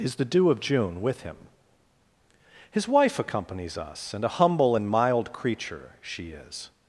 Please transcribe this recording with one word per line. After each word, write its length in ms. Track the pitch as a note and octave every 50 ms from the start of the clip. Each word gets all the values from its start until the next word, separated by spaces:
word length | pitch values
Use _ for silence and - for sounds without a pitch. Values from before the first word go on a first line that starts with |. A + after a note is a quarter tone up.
Is 140 | - C3 -
the 100 | - C3+
Dew 240 | A#2+ - F3+ F#3 F3
of 100 | C3+ G#2
June 400 | - - C#3 B2+ G#2+ F2+ E2+ F2+
with 220 | G2+ C3 B2 -
him?" 160 | - E2 D2 - - - _ _ _ _ _ _ _ _ _ _ _ _ _ _ _ _ _ _ _ _ _ - - _
"His 160 | - G#3+ G3+
wife 320 | A#3 C4+ C#4+ C#4+ B3 - -
accompanies 580 | A2+ - - G#2+ F#2 - F#2+ F#2 F2+ E2 -
us, 380 | F2 D#2+ D2+ D2+ - - - -
and 80 | G2+ A2+
a 180 | A2 - -
humble 340 | F3+ F3 F3 D#3+ C#3 B2 A#2
and 160 | A2 G#2 G2+
mild 440 | G#2+ A2+ A#2+ B2+ B2 A#2+ A2 - -
creature 640 | - - B2 A2 - - - E2 D2+ C2 B1+ - _
she 300 | - - - - F2 E2
is." 400 | D#2 C#2+ C#2 - - - - - _ _ _